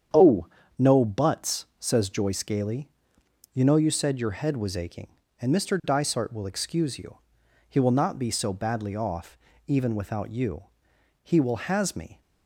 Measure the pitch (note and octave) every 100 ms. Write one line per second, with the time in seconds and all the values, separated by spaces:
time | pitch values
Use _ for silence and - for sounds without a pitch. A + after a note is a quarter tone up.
0 | _ D#3+ F#3 G2+ - _ _ - C3 C3+
1 | A2+ G2+ D3+ B2+ - - - _ - B2
2 | G2 - G2 F#2+ - G#2 G#2 A#2+ D3+ _
3 | _ _ _ _ - C3 C3 D#3 D#3 D3+
4 | D3 C3 A2+ F#2+ D3+ C3+ G2+ F#2 E2+ -
5 | - _ _ _ B2 F3+ - F#3+ - C#3
6 | D3 B2+ G#2+ A2+ G2 - - E3+ D3+ -
7 | - - _ _ _ _ _ C#3 B2+ B2+
8 | F3+ C#3+ A#2+ - G#2+ F#2+ A2 A#2 G2+ G#2
9 | A2 E2+ - _ _ _ - C#3 B2+ G#2+
10 | G2 G#2+ G#2 A2 B2 D2+ - _ _ _
11 | _ _ - E3+ B2+ A#2 - G3 F#3+ -
12 | D#2+ - _ _